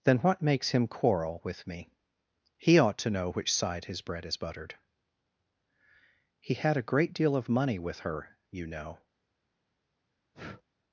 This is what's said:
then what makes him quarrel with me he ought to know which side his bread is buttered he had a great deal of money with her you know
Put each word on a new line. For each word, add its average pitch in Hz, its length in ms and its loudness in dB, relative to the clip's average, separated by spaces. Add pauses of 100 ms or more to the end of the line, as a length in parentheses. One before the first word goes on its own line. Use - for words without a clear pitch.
then 127 160 6
what 180 220 2
makes 147 280 2
him 123 180 2
quarrel 85 560 0
with - 240 -8
me 87 220 -10 (680)
he 170 220 6
ought 110 200 4
to - 100 -2
know 92 220 -2
which - 220 -2
side 87 320 -2
his 90 160 -8
bread 85 240 -8
is 82 120 -6
buttered 82 380 -10 (1600)
he - 160 -2
had 151 220 0
a 127 40 0
great 135 320 0
deal 151 220 0
of 127 140 -4
money 123 280 2
with 87 220 -6
her 78 380 -8 (120)
you 87 160 -8
know 80 360 -10 (1900)